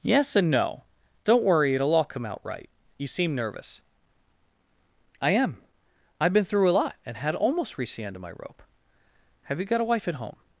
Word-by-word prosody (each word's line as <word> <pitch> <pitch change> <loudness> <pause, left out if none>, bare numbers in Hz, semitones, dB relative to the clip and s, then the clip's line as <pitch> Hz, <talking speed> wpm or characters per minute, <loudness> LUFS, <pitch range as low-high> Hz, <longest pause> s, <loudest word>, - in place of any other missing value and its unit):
"Yes 280 -1 +4
and 190 -5 +5
no. 130 -5 0 0.4
Don't 235 +2 +5
worry 150 -8 +4
it'll 135 +4 +1
all 160 -2 +5
come 130 -4 -8
out 105 - -9
right. - - -10 0.3
You 140 - -6
seem 165 +2 0
nervous." 115 -4 -6 1.4
"I - - +3
am. - - +1 0.6
I've 175 +4 +3
been 210 0 +5
through 195 -1 +3
a - - +4
lot - - +1
and 120 -2 -10
had 150 +5 -2
almost 340 +5 -1
reached 125 -3 -3
the 115 - -8
end 100 -2 -8
of 90 - -14
my 85 -2 -11
rope. - - -16 0.8
Have 140 - -5
you 190 - -2
got 230 +3 +1
a - - 0
wife 230 -4 -1
at 175 - -2
home?" 115 -6 -10
155 Hz, 205 wpm, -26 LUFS, 130-200 Hz, 1.4 s, and